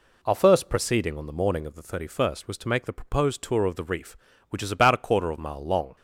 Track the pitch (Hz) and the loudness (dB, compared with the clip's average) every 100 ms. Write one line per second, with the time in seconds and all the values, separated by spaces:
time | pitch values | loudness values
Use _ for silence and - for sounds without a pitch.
0 | _ _ - 101 190 180 - 98 - 120 | _ _ -4 4 6 6 4 -4 0 0
1 | 87 73 73 78 98 85 76 76 - 92 | 0 -6 -8 -2 0 0 -4 -14 -10 -8
2 | 78 - 117 73 - 101 113 123 - - | -8 -2 -2 -2 -12 -10 -4 -4 -4 -12
3 | - 139 143 - - 117 98 87 82 87 | -4 0 0 -2 -2 0 0 -2 -6 -6
4 | - - _ _ _ 101 101 98 123 123 | -6 -20 _ _ _ -8 -6 4 4 4
5 | - 104 87 78 76 71 73 92 69 64 | 2 0 2 -6 -8 -10 -2 0 -2 -12